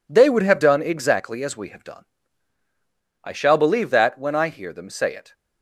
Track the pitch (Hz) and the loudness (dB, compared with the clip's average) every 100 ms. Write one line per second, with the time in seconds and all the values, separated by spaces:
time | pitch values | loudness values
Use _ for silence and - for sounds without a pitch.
0 | _ 160 285 233 196 180 147 143 160 165 | _ 4 4 4 0 4 4 2 -2 -4
1 | 123 104 - 117 139 113 95 - - - | 0 -2 -2 -10 -10 -10 -14 -16 -20 -20
2 | _ _ _ _ _ _ _ _ _ _ | _ _ _ _ _ _ _ _ _ _
3 | _ _ - - 143 156 151 226 165 123 | _ _ -16 -2 2 4 2 0 0 2
4 | 117 - 139 151 165 - 90 82 92 - | 2 -2 -6 -4 -4 -6 -14 -14 -16 -6
5 | 101 76 _ _ _ _ | -6 -6 _ _ _ _